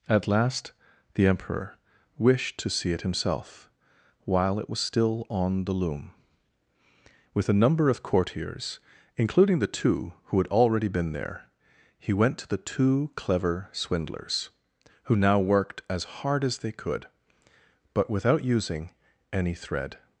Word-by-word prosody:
At 105 -4 +3
last 115 +5 +1 0.4
the 100 - +5
emperor 95 -1 -2 0.4
wished 125 +3 +3
to - - -3
see 90 - 0
it 85 - -3
himself, 90 -1 -3 0.6
while 95 +1 +2
it - - -7
was 110 - -3
still 115 0 +1
on 95 -2 -1
the 95 - -2
loom. 85 -7 -3 1.2
With 100 0 0
a 105 -1 +5
number 150 +5 +5
of 125 - 0
courtiers, 90 - -2 0.4
including 180 - +5
the - - -1
two - - 0
who - - -1
had 95 - +3
already 110 0 +4
been 85 -4 -2
there, 75 -2 -8 0.5
he - - -2
went 110 +7 +3
to - - -10
the 100 - -2
two 135 +8 +1
clever 90 0 -1
swindlers, 80 -4 -3 0.5
who - - +2
now 100 0 +5
worked 100 0 +1
as 90 -2 -5
hard 140 0 0
as 125 -3 0
they 110 - -5
could, 110 - -6 0.9
but - - +1
without 110 +10 +2
using 95 -10 -1 0.4
any 90 -3 -1
thread. 85 - -6
100 Hz, 145 wpm, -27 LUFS, 95-120 Hz, 1.2 s, the